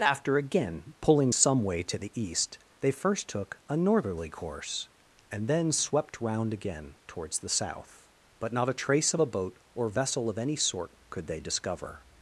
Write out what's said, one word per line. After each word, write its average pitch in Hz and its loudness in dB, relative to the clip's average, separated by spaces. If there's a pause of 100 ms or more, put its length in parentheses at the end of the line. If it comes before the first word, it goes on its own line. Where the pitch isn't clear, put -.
After 139 2
again 135 -2
pulling 143 8
some 131 4
way 87 0
to - -4
the 101 -8
east, - -4 (220)
they 139 2
first 190 -2
took - -8
a 147 0
northerly 127 2
course, - -8 (420)
and 107 -4
then 160 2
swept - 0
round 110 0
again 78 -8 (100)
towards - -8
the 95 -8
south, - -6 (320)
but 113 -4
not 123 2
a 131 -2
trace 143 2
of 170 0
a 156 4
boat 95 -4 (160)
or 117 -2
vessel 127 0
of 101 -4
any 139 -2
sort - -4 (180)
could 85 -8
they 80 -4
discover. 82 -6 (180)